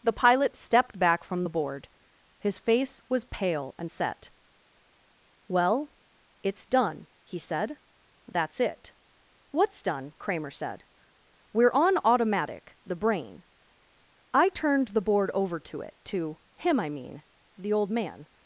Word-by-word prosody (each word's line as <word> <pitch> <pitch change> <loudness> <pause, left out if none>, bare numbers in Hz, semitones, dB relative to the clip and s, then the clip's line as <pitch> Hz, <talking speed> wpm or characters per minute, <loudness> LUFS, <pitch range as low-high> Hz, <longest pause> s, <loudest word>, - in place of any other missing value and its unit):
The 230 -1 +3
Pilot 250 +4 +5
stepped 240 -3 +3
back 170 -2 +4
from 180 -1 -3
the 175 - -2
board. 140 -4 -4 0.5
His 205 -2 0
face 245 +4 +1
was 255 -2 0
pale 165 - -3
and 170 -1 -6
set. - - -3 1.2
"Well, 195 +11 +2 0.5
it's 195 0 -2
done," 255 -4 +1 0.2
he 175 - -9
said. 210 - -2 0.5
"That's - - -1
it." - - -2 0.6
"What's 395 +7 +1
done?" 145 -6 -4
Kramer 160 -8 -4
said. - - -6 0.7
"We're 240 +3 +6
on 345 +9 +5
automatic. 225 -4 +2
The 180 - -5
brain. 220 +5 -2 0.9
I 370 - +7
turned 280 - +1
the 220 +2 +1
board 205 -1 +2
over 190 -4 -1
to - - -9
it - - -13
to 160 -5 -4 0.2
him, 335 -5 +2
I 155 -9 -3
mean. 145 +1 -11 0.3
The 205 +3 -3
Old 210 -1 +2
Man." 205 -9 -4
205 Hz, 140 wpm, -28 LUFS, 170-245 Hz, 1.2 s, I